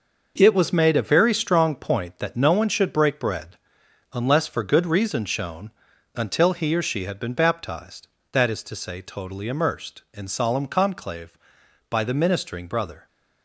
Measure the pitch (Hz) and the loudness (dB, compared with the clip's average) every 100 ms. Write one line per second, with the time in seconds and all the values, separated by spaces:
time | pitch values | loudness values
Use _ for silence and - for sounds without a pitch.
0 | _ _ _ - 208 196 165 170 160 151 | _ _ _ 4 6 6 2 4 4 2
1 | 110 151 226 214 - 175 160 143 - 120 | 4 4 4 0 2 2 2 -2 -2 -2
2 | 87 _ 101 120 143 190 220 - 185 151 | -2 _ -6 2 4 4 0 0 0 2
3 | 151 147 110 87 82 - _ _ _ _ | 2 2 -2 -2 -6 -20 _ _ _ _
4 | _ 123 123 151 - - 98 165 175 165 | _ -4 2 2 2 -6 2 2 4 0
5 | 220 120 104 - 90 82 107 _ _ _ | 0 -2 -4 -6 -6 -8 -14 _ _ _
6 | _ - 107 - 175 180 156 170 160 101 | _ -6 -4 2 2 2 0 0 -2 -4
7 | 92 101 120 123 165 165 - 82 - - | -6 -6 -6 0 0 0 -8 -10 -12 -20
8 | _ _ _ 135 123 107 - 110 - 90 | _ _ _ 0 2 0 -8 -12 -10 -12
9 | - - 92 95 107 143 160 80 - - | -10 -10 -8 -6 -6 -2 -2 -4 -14 -18
10 | _ - 98 - 117 127 139 - 196 190 | _ -14 -10 -2 0 0 -2 0 -2 -2
11 | 98 85 82 _ _ _ _ _ _ 110 | -10 -10 -12 _ _ _ _ _ _ -2
12 | 110 135 175 180 - 87 87 117 92 76 | 0 0 0 0 -4 -10 -6 -6 -6 -10
13 | _ _ _ _ | _ _ _ _